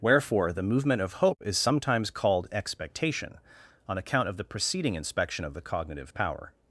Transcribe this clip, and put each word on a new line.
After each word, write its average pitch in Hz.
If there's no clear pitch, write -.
Wherefore 110
the 90
movement 127
of 95
hope -
is 101
sometimes 123
called 92
expectation, -
on 95
account 120
of 95
the 101
preceding 135
inspection 82
of 71
the 80
cognitive 78
power. 82